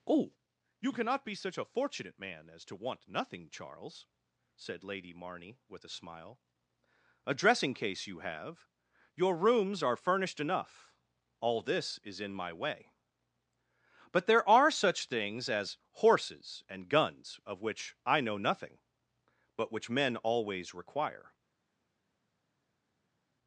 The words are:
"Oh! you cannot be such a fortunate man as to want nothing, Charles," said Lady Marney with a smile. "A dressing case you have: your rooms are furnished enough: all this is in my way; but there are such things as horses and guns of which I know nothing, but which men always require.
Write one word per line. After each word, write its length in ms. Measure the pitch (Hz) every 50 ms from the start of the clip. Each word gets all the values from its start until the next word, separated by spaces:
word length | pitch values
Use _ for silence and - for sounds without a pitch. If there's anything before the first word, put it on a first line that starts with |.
| _
"Oh! 260 | - 285 294 - - _ _ _ _ _ _ _ _ _ _
you 120 | - 269
cannot 320 | - 240 226 226 269 269 _
be 120 | 220 202
such 220 | - - 190 175 -
a 60 | 110
fortunate 520 | _ _ 233 277 277 - - - 87 -
man 320 | - 98 95 87 78 78 82
as 160 | 80 85 -
to 100 | - 107
want 320 | 90 107 127 110 - -
nothing, 420 | - 98 185 - _ - 90 85 76
Charles," 580 | - - 87 69 71 76 98 156 - - - _ _ _ _ _ _ _ _ _ _
said 280 | _ - - 95 85 95
Lady 300 | 98 101 95 90 87 85
Marney 460 | 85 87 90 90 87 87 95 123 _ _
with 180 | _ 101 85 -
a 100 | - -
smile. 440 | - - 85 85 82 80 98 127 _ _ _ _ _ _ _ _ _ _ _ _ _ _ _ _ _ _
"A 80 | 123 143
dressing 400 | 135 160 208 240 - - 143 113
case 320 | - - 104 92 - -
you 120 | 104 95 80
have: 480 | 87 92 80 78 92 143 170 - - _ _ _ _ _ _ _ _ _ _
your 220 | 147 180 190 180
rooms 480 | 156 180 220 254 233 190 190 202 175 156
are 120 | 127 120
furnished 440 | - - 180 185 196 185 170 - -
enough: 560 | 147 151 185 143 - - - - - - _ _ _ _ _ _ _ _ _ _
all 220 | 113 117 117 113
this 380 | 98 131 170 180 - - - - _
is 160 | 107 95 92
in 140 | 104 101 98
my 180 | 98 90 87
way; 380 | 85 82 120 151 110 - - - _ _ _ _ _ _ _ _ _ _ _ _ _ _ _ _ _ _ _ _ _ - - -
but 140 | - 175 180
there 220 | - 220 233 - 196
are 220 | 214 247 285 320
such 340 | 277 - - 190 - - -
things 420 | - 127 113 104 104 107 123 -
as 300 | - 113 104 101 - - _ _ _
horses 720 | _ - - 226 214 - - - - - - - - - -
and 220 | - 95 95 92 90
guns 500 | 139 156 147 87 71 67 - - - - _
of 160 | 107 104 87
which 340 | 104 110 101 - - - - _ _
I 160 | 123 139 156
know 180 | 131 110 104
nothing, 420 | 101 104 139 190 - - - 69 _ _ _ _ _ _ _ _ _ _ _ _ _ _ _ _
but 160 | - 110 -
which 160 | 110 110 -
men 300 | - 117 139 143 127 117
always 560 | - - 113 117 120 110 101 98 92 87 - -
require. 640 | 87 85 - - 139 151 117 64 50 - - _ _ _ _ _ _ _ _ _ _ _ _ _ _ _ _ _ _ _ _ _ _ _ _ _ _ _ _ _ _ _ _ _ _ _ _ _ _ _ _ _ _ _